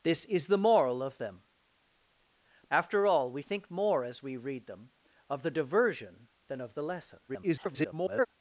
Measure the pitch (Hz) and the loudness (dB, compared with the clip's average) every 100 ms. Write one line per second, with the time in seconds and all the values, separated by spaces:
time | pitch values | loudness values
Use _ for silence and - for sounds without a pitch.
0 | 165 165 - 185 147 196 214 220 131 127 | 2 0 2 0 2 4 6 6 4 0
1 | 135 - 110 92 _ _ _ _ _ _ | -6 -6 -10 -10 _ _ _ _ _ _
2 | _ _ _ _ _ _ _ 147 165 208 | _ _ _ _ _ _ _ 0 2 2
3 | 202 165 127 135 143 202 - 175 208 160 | 4 4 2 -6 -6 -8 -6 -2 0 0
4 | 123 120 135 131 127 135 110 95 120 _ | -2 -8 -10 -8 -8 -10 -12 -18 -18 _
5 | _ _ _ 143 165 156 135 196 240 147 | _ _ _ -4 -2 -2 0 2 2 -2
6 | 101 90 117 _ _ 135 120 147 151 180 | -12 -18 -20 _ _ -8 -8 -8 -6 -6
7 | - - - 135 190 160 196 127 - 160 | -8 -12 -10 -4 -2 -2 -2 -2 -2 -2
8 | 185 214 254 _ | -2 0 -2 _